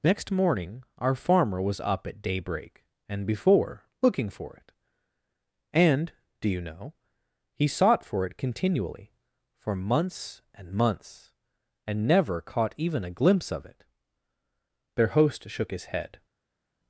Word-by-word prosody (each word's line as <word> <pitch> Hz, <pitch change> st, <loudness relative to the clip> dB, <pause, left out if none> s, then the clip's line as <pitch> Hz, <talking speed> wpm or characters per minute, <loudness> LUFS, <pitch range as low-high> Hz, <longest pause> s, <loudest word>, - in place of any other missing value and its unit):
Next 190 Hz, +6 st, +2 dB
morning 130 Hz, -, 0 dB, 0.2 s
our 130 Hz, +1 st, +1 dB
farmer 135 Hz, -, +3 dB
was 100 Hz, 0 st, -2 dB
up -, -, -2 dB
at 105 Hz, -, -11 dB
daybreak, 95 Hz, -2 st, -5 dB, 0.2 s
and 100 Hz, -1 st, -5 dB
before, 185 Hz, -, +3 dB
looking 245 Hz, -, +3 dB
for -, -, -12 dB
it. -, -, -29 dB, 1.0 s
And, 160 Hz, -1 st, +4 dB, 0.3 s
do 110 Hz, -, 0 dB
you 90 Hz, -2 st, -1 dB
know, 85 Hz, -2 st, -11 dB, 0.6 s
he 145 Hz, -, +2 dB
sought 195 Hz, -, +4 dB
for 95 Hz, -2 st, -2 dB
it 95 Hz, -, -10 dB
continually, 165 Hz, +9 st, -2 dB, 0.4 s
for 105 Hz, -, -4 dB
months 120 Hz, -, -2 dB
and 95 Hz, -2 st, -16 dB
months, 110 Hz, -3 st, -2 dB, 0.5 s
and 105 Hz, +1 st, -2 dB
never 155 Hz, -, +4 dB
caught 110 Hz, +3 st, -2 dB
even 155 Hz, -, -2 dB
a 90 Hz, -, -8 dB
glimpse 180 Hz, -, +3 dB
of -, -, -5 dB
it." -, -, -24 dB, 1.1 s
Their 115 Hz, -1 st, +3 dB
host 155 Hz, -2 st, +3 dB
shook -, -, -4 dB
his -, -, -7 dB
head. -, -, -7 dB
120 Hz, 140 wpm, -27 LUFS, -, 1.1 s, And